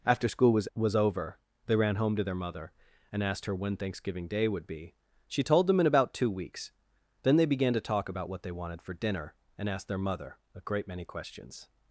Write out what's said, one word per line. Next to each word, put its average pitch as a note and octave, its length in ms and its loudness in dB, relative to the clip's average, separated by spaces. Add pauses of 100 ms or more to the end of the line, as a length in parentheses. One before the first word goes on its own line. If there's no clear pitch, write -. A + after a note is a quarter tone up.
After B2+ 220 4
school A#2+ 280 4
was G#2 220 2
was A2 200 0
over, F#2 440 0 (260)
they A2+ 100 2
ran G#2+ 200 2
home G#2+ 200 0
to G#2 80 0
their F#2 180 -2
mother, E2 300 -8 (400)
and G#2 120 -2
asked G2 220 -2
her G2+ 100 -2
when G2 220 -2
Thanksgiving F2+ 500 -6
Day G#2+ 200 0
would F#2 200 -2
be. D#2+ 260 -12 (340)
She - 160 -2
told E3 220 4
them F#3+ 140 4
in E3+ 80 6
about C#3 260 4
two B2 160 0
weeks; - 420 -8 (520)
then C#3 140 6
they E3 100 6
began C3 260 2
to A2+ 80 0
talk G#2 260 -2
about F2+ 220 -6
what F#2 140 -8
they F#2 80 -6
wanted E2+ 320 -8
for F#2 100 -10
dinner, F2 400 -2 (240)
and G#2 100 -6
asked G2 200 -6
their F#2+ 180 -2
mother D#2+ 320 -6 (160)
a F#2+ 80 -14
great G#2 260 -4
many F2+ 160 -8
questions. - 680 -14 (220)